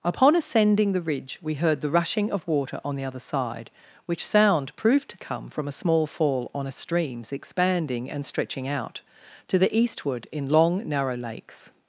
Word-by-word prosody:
Upon 260 Hz, -, +5 dB
ascending 210 Hz, -, +3 dB
the 185 Hz, -, 0 dB
ridge 145 Hz, -5 st, -4 dB
we 155 Hz, -1 st, -3 dB
heard 155 Hz, -1 st, +1 dB
the 150 Hz, -, -1 dB
rushing 170 Hz, +6 st, +1 dB
of 185 Hz, -3 st, -3 dB
water 145 Hz, -4 st, -1 dB
on 145 Hz, -1 st, -3 dB
the 135 Hz, -, -5 dB
other 130 Hz, -1 st, -6 dB
side, 120 Hz, -4 st, -4 dB, 0.4 s
which 170 Hz, -1 st, -2 dB
sound 195 Hz, -10 st, +4 dB
proved 270 Hz, +6 st, +3 dB
to 190 Hz, -, -12 dB
come -, -, -8 dB
from 150 Hz, -1 st, -5 dB
a -, -, -4 dB
small 160 Hz, +2 st, +2 dB
fall 140 Hz, -5 st, -1 dB
on 140 Hz, -1 st, -4 dB
a 135 Hz, -, -6 dB
streams 140 Hz, -6 st, -3 dB
expanding 155 Hz, -6 st, -1 dB
and 145 Hz, -1 st, -5 dB
stretching 130 Hz, 0 st, -3 dB
out, 140 Hz, -3 st, -4 dB, 0.5 s
to 185 Hz, -, +3 dB
the 190 Hz, +4 st, +3 dB
eastward 145 Hz, -, 0 dB
in 145 Hz, -3 st, -4 dB
long, 165 Hz, +6 st, +4 dB
narrow 135 Hz, -4 st, -1 dB
lakes. 115 Hz, -2 st, -10 dB
150 Hz, 185 wpm, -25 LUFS, 135-185 Hz, 0.5 s, Upon